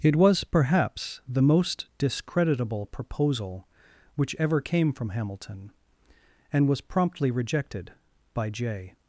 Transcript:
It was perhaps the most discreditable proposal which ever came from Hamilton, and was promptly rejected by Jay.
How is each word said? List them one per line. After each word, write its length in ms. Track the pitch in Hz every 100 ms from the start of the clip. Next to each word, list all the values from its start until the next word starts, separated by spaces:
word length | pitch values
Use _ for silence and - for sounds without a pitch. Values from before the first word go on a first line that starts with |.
It 140 | 156
was 280 | 151 190 190
perhaps 760 | - 170 131 180 120 - - - -
the 160 | 123
most 460 | 135 160 175 - - _
discreditable 880 | 139 - - 180 165 127 113 107
proposal 800 | 104 - 120 - 147 123 95 92 - _ _ _ _
which 200 | - 143 -
ever 240 | 156 156
came 320 | - 170 160
from 180 | 131 117
Hamilton, 600 | 107 104 98 - 98 101 _ _ _ _ _ _ _ _
and 140 | 143 143
was 140 | 139
promptly 500 | _ 185 175 - 139
rejected 640 | 120 113 151 - 98 90 - _ _ _
by 180 | 123 107
Jay. 440 | 104 120 104 92 _